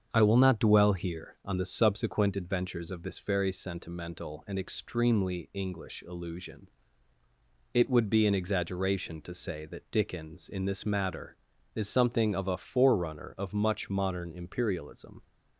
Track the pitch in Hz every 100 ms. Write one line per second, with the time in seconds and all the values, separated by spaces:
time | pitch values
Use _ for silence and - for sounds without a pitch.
0 | _ 117 107 120 135 123 110 104 104 98
1 | 92 82 - _ - 92 92 - 110 101
2 | 107 - 101 98 87 92 92 87 85 90
3 | 90 - - 98 95 92 95 87 - 87
4 | 85 85 80 78 - 95 92 - - 117
5 | 120 110 95 90 - 98 95 82 73 -
6 | - 87 85 85 - 67 - _ _ _
7 | _ _ _ _ _ _ _ 120 120 123
8 | 107 110 107 98 90 92 85 90 95 98
9 | - 80 - 71 - 78 78 82 _ 110
10 | 101 87 78 90 - 98 95 98 107 101
11 | 95 80 71 _ _ _ _ 110 104 127
12 | 123 117 110 95 92 90 - 123 135 104
13 | 82 76 73 - 95 104 107 107 - 98
14 | 95 90 87 82 87 - 117 90 73 64
15 | - 73 _ _ _